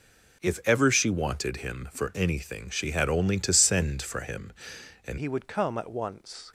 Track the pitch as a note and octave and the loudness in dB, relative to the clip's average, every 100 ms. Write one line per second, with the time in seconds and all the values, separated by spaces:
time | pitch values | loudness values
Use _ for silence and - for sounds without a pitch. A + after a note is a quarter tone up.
0 | _ _ _ _ F2+ F2 - A#2 C3+ B2 | _ _ _ _ -2 0 4 6 6 6
1 | A2+ F2+ D2+ C2+ C2+ B1+ C2 B1 C2+ - | 2 2 0 -2 -4 -4 -8 -8 -10 -4
2 | C#2 - F2+ D2+ - G#1 B1 - D2+ D#2+ | -4 0 0 0 -4 -12 -8 -6 -4 0
3 | D2 E2 F#2+ G2 F#2+ - - G2 D#2 C2+ | 2 2 2 0 4 4 6 4 2 -2
4 | - C2 - G#1 G1+ - - - - - | -6 -8 -8 -10 -12 -18 -18 -16 -18 -14
5 | - - C#3+ C3 - - F3 A2+ - A#2+ | -10 -6 -4 -4 -4 -2 -2 -2 -6 -6
6 | G#2+ F#2+ - - - | -6 -8 -16 -18 -16